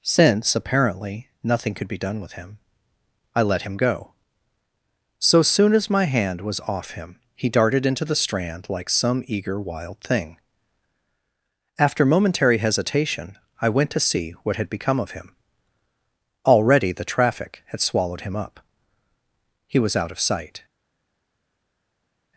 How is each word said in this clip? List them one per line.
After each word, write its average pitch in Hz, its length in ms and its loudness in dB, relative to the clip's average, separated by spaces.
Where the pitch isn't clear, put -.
Since, 180 540 4
apparently, 104 720 -2
nothing 117 320 0
could 104 120 -8
be 98 120 -8
done 104 220 -4
with 87 120 -14
him, 95 240 -14
I 117 80 4
let 101 180 2
him 98 160 -8
go. 113 360 -2
So 165 240 6
soon 208 320 4
as 214 160 0
my 196 140 2
hand 101 360 0
was 101 200 -6
off 98 300 -6
him 85 260 -14
he - 160 -4
darted 123 380 2
into 135 180 -2
the 156 100 -2
Strand 87 540 -4
like 90 180 -6
some 123 380 0
eager 101 340 -4
wild 87 400 -8
thing. 85 380 -4
After 147 260 4
momentary 147 540 4
hesitation 104 760 -2
I 117 80 2
went 135 220 0
to - 80 -2
see 85 320 -2
what 101 140 -2
had 101 120 -4
become 135 300 -2
of 101 120 -6
him. - 240 -14
Already 120 460 6
the 98 140 -6
traffic - 640 -2
had - 140 -8
swallowed 90 400 -2
him 98 140 -8
up. - 240 -8
He - 120 2
was 110 160 0
out 85 160 0
of - 80 -14
sight. 82 400 -4